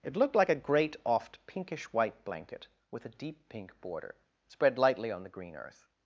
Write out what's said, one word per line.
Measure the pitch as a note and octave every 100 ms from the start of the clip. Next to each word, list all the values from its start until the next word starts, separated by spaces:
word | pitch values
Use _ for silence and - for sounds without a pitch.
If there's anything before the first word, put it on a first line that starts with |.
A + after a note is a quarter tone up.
It | C3 D3+
looked | C#4
like | A3+ F#3+
a |
great, | D3 - D3 D#3 -
oft, | - A2+ - -
pinkish | - F#3+ F3+ D3+ -
white | A2 A2 -
blanket, | - E2 E2 - - _ _
with | A#2+
a | A2+
deep | A2 D3+ D#3 _
pink | A2 F#2 _
border, | F#2 E2 - - _ _ _
spread | - C#3+ B2
lightly | C3 B2 A2+
on | F#2
the | F#2+
green | G2 F2
earth. | D2+ C2+ _ _ _